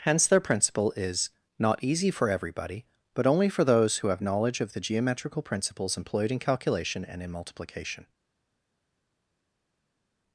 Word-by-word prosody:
Hence 155 0 +5
their 190 +2 +7
principle 110 - +2
is 95 -2 -1 0.3
not 110 +1 +1
easy 165 +9 +1
for 185 - 0
everybody, 90 -4 -5 0.3
but 125 +1 +1
only 180 +9 +5
for 190 -3 +2
those 115 -6 +5
who - - -3
have 95 -2 0
knowledge 105 +5 -1
of 105 - -4
the - - -6
geometrical 125 - -2
principles 100 -4 -3
employed 105 +4 -3
in 130 - -2
calculation 125 -7 -2
and 90 +1 -12
in 90 - -10
multiplication. 85 0 -10
110 Hz, 145 wpm, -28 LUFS, 95-135 Hz, 0.3 s, their